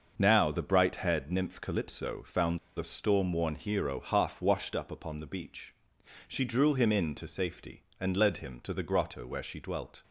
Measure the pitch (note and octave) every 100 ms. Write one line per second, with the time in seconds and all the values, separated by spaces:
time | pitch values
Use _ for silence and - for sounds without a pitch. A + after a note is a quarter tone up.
0 | _ - G2 A2 D#2 D#2+ D2 F#2 F#2 -
1 | F#2 E2 C#2 F#2 F2+ - - F2+ - -
2 | C2 G#1 - F#2 E2+ E2+ _ - E2 -
3 | G#2+ G2+ F#2 E2+ D#2+ D2 G2+ G#2 D2 C2
4 | - G#2 F2+ - F#2 G2 - F2+ D2+ E2+
5 | E2 D2+ D2+ F#2+ D2+ - - _ _ _
6 | - - - - B2+ A#2+ D3 C3 A2 G#2+
7 | E2 C#2+ D#2+ - F2+ - - - _ _
8 | F#2+ F#2 G#2 - C#2 B1 - E2+ E2+ F#2+
9 | E2 - B1 C2+ - E2 F#2 E2 C2 -
10 | _